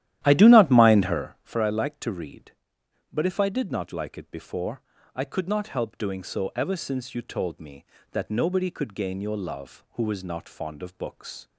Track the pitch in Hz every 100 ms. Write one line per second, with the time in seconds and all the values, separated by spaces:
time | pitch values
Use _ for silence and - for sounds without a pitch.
0 | _ _ 143 147 226 240 160 123 113 107
1 | 92 80 67 _ _ 117 107 107 131 _
2 | 127 90 76 71 - _ _ _ _ _
3 | _ 139 170 - 196 214 202 117 85 85
4 | 76 - 76 82 - 90 90 135 _ _
5 | _ - 139 - 175 208 208 135 117 _
6 | 101 95 90 107 95 - 147 190 - 131
7 | - 120 - 113 90 80 76 69 _ _
8 | _ 107 92 107 160 180 180 - 123 101
9 | 95 95 104 107 87 71 69 - _ -
10 | 110 101 90 85 - - 78 76 90 _
11 | 87 _ - - -